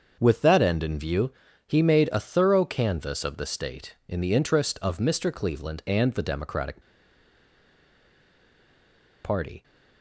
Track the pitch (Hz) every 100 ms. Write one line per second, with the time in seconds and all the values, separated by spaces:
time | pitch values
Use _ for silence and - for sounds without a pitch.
0 | _ _ 117 113 151 185 98 82 78 78
1 | 80 87 127 _ _ _ _ 151 165 156
2 | 151 107 - 175 185 196 180 - 113 85
3 | 73 71 71 73 71 - 69 - - -
4 | - 90 90 113 156 156 143 - - 85
5 | 123 170 180 - 92 71 76 78 - 101
6 | 127 107 78 71 - 80 69 - _ _
7 | _ _ _ _ _ _ _ _ _ _
8 | _ _ _ _ _ _ _ _ _ _
9 | _ _ - 98 73 - _ _ _ _